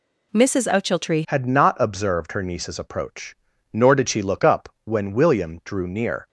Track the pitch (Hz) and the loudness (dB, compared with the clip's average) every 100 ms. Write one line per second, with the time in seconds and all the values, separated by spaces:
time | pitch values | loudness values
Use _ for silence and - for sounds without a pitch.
0 | _ _ _ 214 262 277 208 190 - 175 | _ _ _ 2 4 2 0 0 0 -4
1 | - 160 160 143 123 135 175 - 113 95 | 0 -2 0 -2 2 4 4 2 -2 0
2 | 101 85 82 107 92 87 - 85 80 92 | -2 -2 -4 -6 -6 -8 -8 -10 -8 -8
3 | 67 - - _ _ _ _ 107 127 139 | -8 -10 -18 _ _ _ _ 4 6 6
4 | 117 113 98 90 160 107 - _ - 107 | 2 -2 -2 2 2 2 -4 _ -6 -4
5 | 98 104 170 117 82 82 - 98 90 98 | -2 0 2 2 -2 -10 -8 -6 -6 -4
6 | 117 57 - | -4 -6 -8